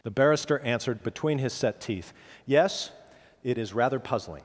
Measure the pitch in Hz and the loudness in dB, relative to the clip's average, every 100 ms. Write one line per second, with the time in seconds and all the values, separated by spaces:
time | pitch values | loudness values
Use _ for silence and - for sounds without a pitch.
0 | 117 104 139 151 - 143 135 120 - 113 | -4 4 4 4 0 -2 0 -2 -2 -4
1 | - - 156 147 131 - 120 - - 95 | -6 -4 -2 -2 -4 0 -2 -2 -6 -6
2 | - - - - - 139 190 - - - | -8 -20 -20 -18 4 4 4 0 -10 -14
3 | - - - _ 127 117 107 107 123 131 | -20 -20 -20 _ -4 -2 -2 0 0 0
4 | - 117 - 73 | -2 -4 -4 -14